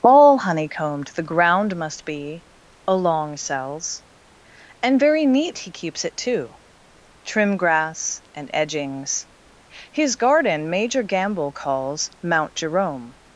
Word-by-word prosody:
All 280 +3 +10
honeycombed 155 - -3
the 170 - -3
ground 175 +5 +3
must 160 -2 -7
be: 155 +2 -9 0.4
along 165 -6 +1
cells. 140 +2 -5 0.8
And 260 +2 +4
very 300 +1 +4
neat 285 +7 +2
he 185 - -11
keeps 165 -1 -6
it 170 - -7
too: 245 - -3 0.7
trim 205 -2 +1
grass 160 -3 0
and 150 -2 -12
edgings. 145 -3 -3 0.6
His 295 -5 +1
garden 235 - +3
Major 230 +8 0
Gamble 190 -6 -2
calls 140 +2 -3
Mount 165 -3 0
Jerome. 160 -7 -3
170 Hz, 115 wpm, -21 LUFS, 150-210 Hz, 0.8 s, All